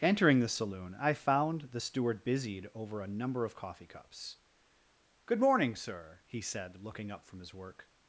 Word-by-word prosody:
Entering 170 Hz, -8 st, +7 dB
the 120 Hz, -2 st, +2 dB
saloon, 95 Hz, -5 st, -4 dB
I 150 Hz, +2 st, +4 dB
found 145 Hz, +1 st, +1 dB
the 120 Hz, -, -4 dB
steward 120 Hz, -3 st, -1 dB
busied 110 Hz, -6 st, -2 dB
over 110 Hz, -1 st, -8 dB
a 95 Hz, -, -9 dB
number 120 Hz, +4 st, -3 dB
of 110 Hz, -, -5 dB
coffee -, -, -12 dB
cups." -, -, -13 dB, 0.9 s
Good 235 Hz, 0 st, +1 dB
morning, 260 Hz, -, +6 dB
sir," 85 Hz, -1 st, -10 dB
he 120 Hz, -, -8 dB
said, 90 Hz, -3 st, -7 dB
looking 110 Hz, -1 st, -10 dB
up 100 Hz, -, -13 dB
from 95 Hz, -, -17 dB
his 90 Hz, -1 st, -15 dB
work. 95 Hz, -1 st, -16 dB
110 Hz, 180 wpm, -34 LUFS, 95-135 Hz, 0.9 s, Entering